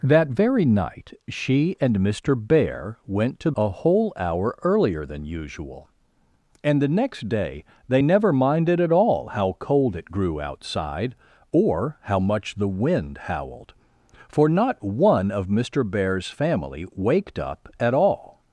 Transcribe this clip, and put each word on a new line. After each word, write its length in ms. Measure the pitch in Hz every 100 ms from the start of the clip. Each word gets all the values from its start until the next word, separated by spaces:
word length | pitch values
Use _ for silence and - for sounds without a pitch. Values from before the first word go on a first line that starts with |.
That 260 | 131 156 151
very 360 | 127 220 262
night 480 | 131 104 90 - - - -
she 480 | - - 131 165 -
and 200 | 131 101
Mister 340 | 98 107 -
Bear 640 | 131 107 156 90 62 85 113
went 340 | - 98 120 -
to 100 | 170
a 140 | 131 107
whole 460 | 95 165 196 220 -
hour 420 | 87 85 104 -
earlier 420 | 175 214 143 78
than 220 | 73 73 76
usual. 640 | 82 76 - 71 67 - _ _ _ _ _ _ _
And 160 | 147 147
the 80 | 139
next 400 | 175 262 - 107
day 360 | 107 80 82 - _ -
they 160 | 131
never 320 | 143 196 208
minded 460 | 135 131 156 165 175
at 140 | 170
all 380 | 165 214 87 -
how 220 | 110 95 92
cold 380 | - 143 131 85
it 160 | -
grew 280 | 98 92 76
outside 760 | 73 67 - 92 76 73 123 - _ _ _
or 480 | 151 214 82 127 -
how 180 | - 98
much 340 | 95 107 -
the 140 | 104 101
wind 500 | 95 127 143 71 69
howled. 520 | - 80 69 120 - _ _ _ _ - -
For 200 | - 151
not 320 | 170 254 -
one 520 | 101 107 202 131 98
of 180 | 101 92
Mister 320 | 104 123 147
Bear's 480 | 113 104 95 95 -
family 560 | - 151 131 67 69 87
waked 420 | - 95 175 - -
up 320 | 67 - - -
at 140 | 120
all! 460 | 131 190 - - _ _